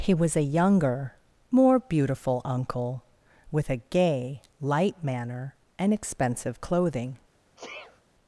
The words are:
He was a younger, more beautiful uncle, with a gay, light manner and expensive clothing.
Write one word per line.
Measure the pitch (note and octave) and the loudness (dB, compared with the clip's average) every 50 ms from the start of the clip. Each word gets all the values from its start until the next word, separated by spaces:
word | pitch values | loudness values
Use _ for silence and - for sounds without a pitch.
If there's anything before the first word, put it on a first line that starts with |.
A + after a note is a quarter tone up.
He | - - F#3+ | 2 2 2
was | D#3+ E3+ D#3+ - | 2 2 2 2
a | E3 | 0
younger, | D3 C#3 C#3+ E3 F3 G3 G3+ F#3+ D3 C3 A#2+ C3+ C#3 B2 - _ _ _ _ _ _ _ | 0 2 2 2 4 4 4 4 4 2 0 -2 -6 -10 -12 _ _ _ _ _ _ _
more | B3 B3+ C4 C4 B3+ | 4 6 6 6 6
beautiful | B3 B3 - D#3+ D3+ C#3 C3 C3+ - - C3+ B2+ B2 - | 4 2 0 2 2 2 2 0 -2 -2 -2 -2 -2 -2
uncle, | C#3 B2+ B2+ B2+ - - B2 B2 B2 B2+ B2 _ _ _ _ _ _ _ _ _ - | -4 -4 -2 -4 -4 -4 -4 -4 -4 -6 -10 _ _ _ _ _ _ _ _ _ -4
with | D3+ D3+ D3 - | -4 -4 -2 -2
a | C3+ A#2+ | -4 -6
gay, | - _ - F3+ F3+ E3+ D3 B2+ B2 B2+ C#3 A#2+ _ _ _ _ | -6 _ 0 2 2 2 2 0 -4 -8 -10 -14 _ _ _ _
light | C#3 C#3 C#3+ D3+ F#3 G3+ - - E3 | -4 -2 0 0 0 0 -2 -4 -6
manner | C#3 B2+ B2 A#2+ A#2+ A#2+ B2 C3 C3+ _ _ _ _ _ | -4 -4 -4 -6 -8 -8 -10 -10 -12 _ _ _ _ _
and | - F#3 G#3 | -2 0 0
expensive | G#3+ G#3 - - - - C#3 B2 A#2+ - - C3+ A#2 - | 0 0 -4 -10 -4 -2 -2 -2 -2 -2 -6 -8 -8 -8
clothing. | - - F3+ F3 F3+ E3+ C3 B2+ A#2+ B2+ C3 - _ _ _ _ _ _ _ - - - - - - - _ _ _ _ _ _ _ | -4 -2 0 0 0 0 -2 -4 -8 -8 -10 -14 _ _ _ _ _ _ _ -20 -18 -16 -16 -18 -18 -20 _ _ _ _ _ _ _